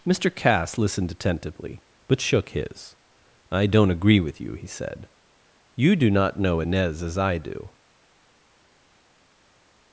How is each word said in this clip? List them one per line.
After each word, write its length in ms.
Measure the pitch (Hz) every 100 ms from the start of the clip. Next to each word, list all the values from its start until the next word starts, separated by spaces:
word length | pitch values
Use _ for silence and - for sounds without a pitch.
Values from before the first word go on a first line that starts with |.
Mister 280 | 180 185 180
Cass 480 | - 135 101 82 -
listened 320 | 104 - 87
attentively, 720 | 85 98 82 - - - - _ _ -
but 120 | -
shook 300 | - 113 -
his. 460 | 78 - - - _ _ _ _ _ _
"I 160 | 92 104
don't 240 | 110 101
agree 280 | 85 101 104
with 220 | 78 -
you," 140 | 52
he 100 | -
said. 440 | 95 - - - - _ _ _ _ _ _
"You 200 | - 143
do 140 | 196 117
not 300 | 98 95 85
know 200 | 95 82
Inez 440 | 80 95 90 78
as 160 | 85 87
I 180 | 98 87
do." 320 | - - - _ _ _ _ _ _ _ _ _ _ _ _ _ _ _ _ _ _ _ _ _ _